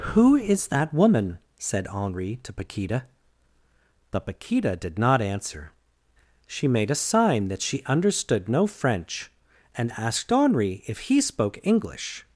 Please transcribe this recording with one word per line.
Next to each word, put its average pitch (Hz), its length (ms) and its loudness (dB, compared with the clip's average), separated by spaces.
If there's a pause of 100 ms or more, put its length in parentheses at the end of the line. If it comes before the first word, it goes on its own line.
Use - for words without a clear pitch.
(120)
"Who 247 220 8
is 208 320 0
that 156 260 -2
woman?" 147 460 4 (200)
said - 300 -4
Henri 98 540 -6
to - 100 -14
Paquita. 101 520 -6 (1040)
But - 160 -4
Paquita 139 520 -2
did 82 240 -6
not 123 220 4
answer. 98 520 -6 (760)
She - 220 -2
made 110 220 2
a 147 40 0
sign 151 540 2
that 95 120 -6
she - 260 -6
understood 135 640 0
no 160 180 2
French, - 640 -4 (460)
and 117 200 -2
asked 110 340 -4
Henri 160 560 2
if - 140 -8
he 277 200 2
spoke - 420 -2
English. - 600 -2 (100)